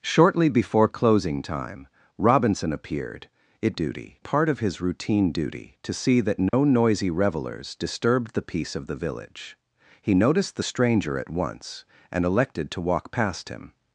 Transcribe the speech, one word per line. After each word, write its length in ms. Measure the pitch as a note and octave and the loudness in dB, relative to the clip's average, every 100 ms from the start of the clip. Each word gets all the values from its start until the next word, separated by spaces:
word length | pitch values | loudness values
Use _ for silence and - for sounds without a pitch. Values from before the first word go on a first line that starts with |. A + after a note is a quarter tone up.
Shortly 460 | - - F3 E3+ D#3+ | 2 6 6 6 2
before 380 | A2+ G2+ A2 A2 | 2 2 4 4
closing 560 | - A#2+ G#2+ F2+ C#2+ | 4 4 4 2 -6
time, 440 | - D2 B1 - - _ _ - | -6 -8 -8 -14 -20 _ _ 0
Robinson 560 | G2+ C3+ A2+ F#2+ E2+ | 4 4 4 0 -2
appeared, 540 | C#2+ - D2 B1 A1 - _ _ _ | -4 -6 -6 -6 -14 -20 _ _ _
it 160 | A2 | -4
duty 460 | - D2+ A#1+ G#1 _ | -2 -4 -6 -14 _
part 300 | - C#3+ D#3+ | -4 0 0
of 100 | C3 | 0
his 220 | G#2+ E2 | -2 -2
routine 500 | F2+ E2+ - G#2 F#2 | -4 -4 0 2 4
duty 460 | D#2 D2 A#1+ G#1 _ | 0 -4 -8 -16 _
to 100 | - | -10
see 260 | - - B2 | -4 2 2
that 220 | G#2 G2 | 2 0
no 240 | F#2+ B2 | 2 2
noisy 440 | D3 B2 A#2 G#2 F#2+ | 4 4 4 2 0
revelers 680 | E2 G2+ D#2+ B1 A1 - - | 0 0 -2 -8 -10 -14 -8
disturbed 580 | - - A#2 B2+ A2+ | -8 -2 0 0 0
the 80 | - | -6
peace 320 | - E2+ D2+ | -4 -6 -4
of 120 | D#2+ - | -8 -8
the 100 | C#2+ | -6
village. 600 | E2 A#1 - - - - _ _ _ _ | -6 -6 -12 -18 -18 -20 _ _ _ _
He 140 | - | 2
noticed 420 | F#2+ A2+ E3+ F#3 - | 4 4 2 -2 -6
the 80 | |
stranger 560 | - - B2 A2+ D#2 C2+ | -6 0 2 2 0 -6
at 120 | - | -4
once, 540 | E2 D2+ A1 - - _ _ _ | -4 -4 -6 -16 -18 _ _ _
and 140 | F2+ | -2
elected 480 | F2 G2 C3+ - D2+ | 0 2 0 -4 -8
to 100 | - | -4
walk 300 | E2+ E2+ - | -2 -2 -2
past 380 | - G#2 F2+ - | -2 -2 -4 -12
him. 240 | A1+ E2 _ _ | -14 -16 _ _